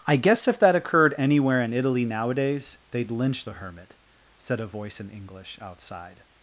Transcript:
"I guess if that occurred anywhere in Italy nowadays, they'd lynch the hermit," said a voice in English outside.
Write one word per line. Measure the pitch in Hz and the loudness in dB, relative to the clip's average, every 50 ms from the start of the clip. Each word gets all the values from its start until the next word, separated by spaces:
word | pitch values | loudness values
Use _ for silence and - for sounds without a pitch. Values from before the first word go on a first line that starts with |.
| _ | _
"I | - 147 | 2 2
guess | 131 120 147 147 - - | 4 6 4 4 4 2
if | 254 226 - | 0 4 6
that | 208 185 180 | 6 6 6
occurred | 170 - - - 165 156 147 143 | 4 0 2 4 6 6 6 4
anywhere | - 135 139 147 147 135 135 131 127 | 2 2 4 4 4 4 4 2 2
in | 120 113 117 | 0 0 0
Italy | 123 131 135 131 123 120 | 0 0 2 0 0 0
nowadays, | 117 110 110 113 120 127 139 135 139 143 143 131 - - _ _ _ | -2 -2 -2 -2 -2 -2 0 -2 -2 -2 -4 -8 -12 -18 _ _ _
they'd | - 120 120 107 | -6 -6 -4 -4
lynch | 117 113 127 135 131 - - | -2 -2 0 -2 -2 -4 -8
the | 110 101 | -12 -14
hermit," | 92 95 92 85 85 92 _ - _ _ _ _ _ _ _ _ | -12 -14 -14 -14 -16 -20 _ -20 _ _ _ _ _ _ _ _
said | _ - - 127 110 | _ -6 -6 -4 -4
a | 113 | -4
voice | 101 104 107 104 104 - - | -8 -8 -10 -10 -10 -10 -12
in | 101 98 | -12 -14
English | 110 107 98 95 95 95 92 - - - | -14 -16 -16 -16 -16 -16 -16 -18 -18 -16
outside. | 110 95 90 - - - 101 87 87 90 90 - _ _ _ _ | -16 -16 -16 -16 -16 -14 -14 -14 -14 -16 -20 -20 _ _ _ _